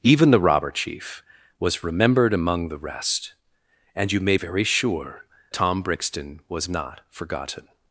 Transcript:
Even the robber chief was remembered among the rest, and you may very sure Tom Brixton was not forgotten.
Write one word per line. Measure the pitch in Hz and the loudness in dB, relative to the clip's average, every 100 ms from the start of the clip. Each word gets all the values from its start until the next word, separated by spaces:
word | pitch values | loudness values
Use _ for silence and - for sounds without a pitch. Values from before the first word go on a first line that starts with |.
Even | 117 147 156 | 6 6 8
the | 117 | 6
robber | 87 76 71 | 6 2 0
chief | - - - - - _ _ _ _ | -6 -8 -10 -12 -14 _ _ _ _
was | 92 - | -2 -2
remembered | 85 82 117 127 117 | -4 2 4 4 4
among | 98 85 87 85 | 2 0 -2 -4
the | 73 | -10
rest, | 73 67 - - - _ _ _ _ _ _ | -12 -6 -2 -2 -6 _ _ _ _ _ _
and | - 101 | -4 -2
you | 101 | 0
may | 95 95 | 2 0
very | 85 95 107 | 0 -4 -2
sure | - 123 82 67 - - _ _ | 0 0 -4 -8 -16 -20 _ _
Tom | - 90 92 | -2 0 0
Brixton | 92 82 - 85 71 76 _ | -2 -4 -4 -6 -12 -16 _
was | 85 82 | -8 -4
not | 87 67 - _ | -6 -6 -14 _
forgotten. | - 82 71 71 - _ _ _ | -14 -10 -8 -8 -12 _ _ _